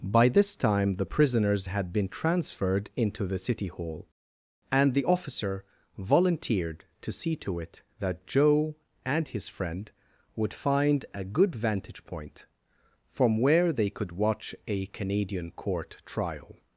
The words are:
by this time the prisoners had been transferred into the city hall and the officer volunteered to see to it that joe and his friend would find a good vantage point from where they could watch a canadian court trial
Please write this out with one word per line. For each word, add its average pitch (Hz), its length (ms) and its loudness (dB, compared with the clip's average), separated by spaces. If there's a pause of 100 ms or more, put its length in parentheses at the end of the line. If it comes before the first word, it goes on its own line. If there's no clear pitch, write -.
by 117 260 4
this 196 260 2
time 101 400 2
the 95 100 -2
prisoners 107 640 2
had 92 280 -4
been 98 160 0
transferred 104 880 -2
into 107 300 0
the 92 120 -2
city 107 280 -2
hall 82 420 -8 (640)
and 135 240 4
the 135 100 2
officer 101 600 0 (340)
volunteered 107 840 2 (180)
to - 80 -4
see 165 280 0
to 90 200 -4
it - 240 -10 (160)
that 92 260 -4
joe 151 520 2 (280)
and 143 220 -2
his - 220 -6
friend 90 420 -6 (460)
would 107 180 -2
find 139 500 2 (120)
a 98 80 -4
good 139 320 0
vantage 107 500 -4
point 76 400 -10 (600)
from 113 320 2
where 165 320 4
they 107 180 0
could 90 220 -6
watch 104 420 -2 (140)
a 98 180 -2
canadian 98 640 -2
court - 460 -6 (100)
trial 85 520 -6 (180)